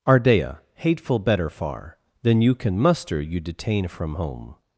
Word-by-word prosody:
Ardea, 115 - +5
hateful; 165 -7 0
better 100 -5 +1
far - - -9 0.2
Than 115 -1 +5
you 125 +3 +5
can 115 -7 -2
muster 130 - +2
you 80 +4 -5
detain 90 +4 -3
from 85 -3 -8
home. 75 -6 -8
100 Hz, 150 wpm, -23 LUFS, 85-125 Hz, 0.2 s, Ardea